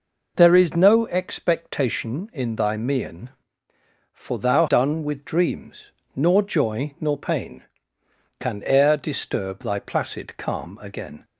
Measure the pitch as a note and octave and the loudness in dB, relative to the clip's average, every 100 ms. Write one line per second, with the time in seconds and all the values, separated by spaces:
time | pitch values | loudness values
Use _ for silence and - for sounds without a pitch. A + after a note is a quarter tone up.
0 | _ _ _ - F3 F3+ F3 E3+ F#3+ A3+ | _ _ _ 4 6 8 4 4 6 6
1 | A3+ F3+ F#3 - - E3+ _ - B2+ - | 2 -4 -6 -4 -2 -2 _ -2 -2 -2
2 | A2+ C3+ G#3+ D#3 A#2+ A2+ G#2 G#2+ A#2+ C#3 | -6 -6 -6 -6 -4 0 -2 0 -2 -2
3 | E2 E2+ A#2+ _ _ _ _ _ _ _ | -4 -10 -16 _ _ _ _ _ _ _
4 | _ _ - A2+ A#2+ C3+ D#3+ B2+ C#3 D#3+ | _ _ -8 -2 2 2 4 2 2 -2
5 | D3 D3 - D#3+ E3+ G2+ D2 - - _ | -4 -6 -2 0 0 -2 -10 -20 -20 _
6 | _ - E3 F#3+ G3+ D#3+ A2+ G#2+ C#3+ _ | _ -2 2 2 2 0 0 0 -6 _
7 | D3+ C#3+ - D3+ D#2 B1+ _ _ _ _ | -4 -2 -2 -4 -4 -14 _ _ _ _
8 | _ _ _ _ B2+ G#2 A#2 C3+ C#3+ D3+ | _ _ _ _ -6 -4 2 4 4 2
9 | D3+ C#3 - A#2+ F#2+ G2 A#2 G2+ - D#3 | -2 -6 -4 -4 -4 -6 -4 -4 -2 -4
10 | B2+ - - - - F2+ D2+ G2 G2+ G#2+ | -4 -8 -10 -8 -4 -4 -6 -12 -10 -10
11 | E2 D2+ _ | -10 -14 _